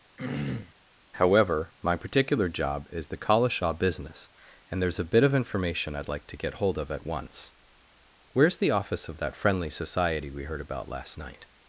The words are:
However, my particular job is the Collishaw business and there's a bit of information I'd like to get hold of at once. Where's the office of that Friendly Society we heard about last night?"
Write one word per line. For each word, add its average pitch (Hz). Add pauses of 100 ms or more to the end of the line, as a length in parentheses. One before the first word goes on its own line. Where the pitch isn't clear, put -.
(1160)
However, 90 (100)
my 87
particular 123
job 73
is 82
the -
Collishaw 107
business 85 (400)
and 95
there's 90
a 85
bit 117
of 139
information 92
I'd 71
like 73
to -
get 73
hold 95
of 73
at 71
once. 73 (800)
Where's 147
the 170
office 104
of 85
that 73
Friendly 92
Society 80
we 69
heard 73
about 67
last -
night?" - (240)